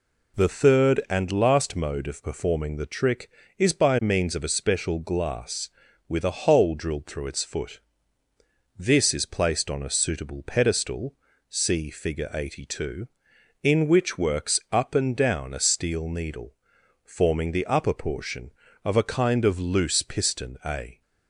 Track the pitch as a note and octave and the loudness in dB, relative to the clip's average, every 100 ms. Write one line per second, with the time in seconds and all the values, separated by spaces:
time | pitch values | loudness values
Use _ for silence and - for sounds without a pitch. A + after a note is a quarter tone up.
0 | _ _ _ - F#2 - C#3 C3 C3+ C3+ | _ _ _ 0 0 6 6 8 6 2
1 | - F#2+ F#2 G2 A#2 C#3 - F2 D#2 C#2+ | 2 0 0 2 4 4 0 -4 -2 -4
2 | C#2+ C#2+ - - F2+ D#2+ D2+ D2+ D2+ - | -6 -8 -10 -4 -2 0 -2 -6 -8 -2
3 | C3 - - _ _ _ F#3+ - D3 B2+ | -2 -2 -8 _ _ _ 0 4 4 4
4 | A2 F#2+ F2 E2 D#2 - - F#2 - E2 | 2 2 2 -2 -4 -2 0 0 0 -4
5 | D#2+ F2 E2 A#1+ A#1 - - _ _ _ | -2 -2 -2 -6 -10 -10 -12 _ _ _
6 | _ E2 F2+ - - D3 F2+ D#2 E2 D2 | _ -2 -2 0 4 6 6 0 -4 -6
7 | - - C#2 - - D#2 B1+ - _ _ | -6 -8 -6 -6 -6 -6 -8 -12 _ _
8 | _ _ _ _ _ _ _ - F2+ C#3+ | _ _ _ _ _ _ _ -8 2 2
9 | - D2 - - E2+ D#2 - C#2+ C#2 - | 2 -2 -6 0 0 0 -4 -6 -4 -4
10 | - D#2+ C#2 C#2+ - B2+ A#2 F#2+ - B1 | -2 -4 -8 -10 -4 2 2 2 -4 -6
11 | C3 _ _ _ _ - - E2+ D2+ - | -8 _ _ _ _ -4 0 0 -2 -6
12 | E2+ D2 D2 D#2 C#2+ - C#2 - D2+ C2+ | -6 -6 -6 -6 -6 -10 -12 -8 -8 -8
13 | A#2 _ _ _ _ _ C#3+ D#3 D3+ F3 | -12 _ _ _ _ _ 2 2 4 4
14 | - - E2 D2 - - _ A2 C3 C#3 | 2 -2 0 0 -2 -4 _ -2 0 0
15 | C3 A#2+ C3 E2 C2 C2+ - - F2 D#2+ | 0 0 0 0 -6 -2 -2 0 -2 -2
16 | D#2+ E2+ D#2+ B1 A#1+ _ _ _ _ _ | -4 -4 -6 -8 -14 _ _ _ _ _
17 | _ - F2 D#2+ E2 F2 - D3 - - | _ 2 2 4 0 -2 0 0 0 -2
18 | E2+ C2+ - - B1 _ _ _ - G#2 | -4 -6 -8 -10 -14 _ _ _ 0 0
19 | - - B2 A#2+ G#2+ F2+ F2+ F#2+ E2 - | 0 0 2 4 2 2 0 2 2 0
20 | - - - - B1+ B1+ D2+ C#2+ A#1+ - | -2 -4 -4 -4 -10 -10 -8 -6 -8 -16
21 | _ _ | _ _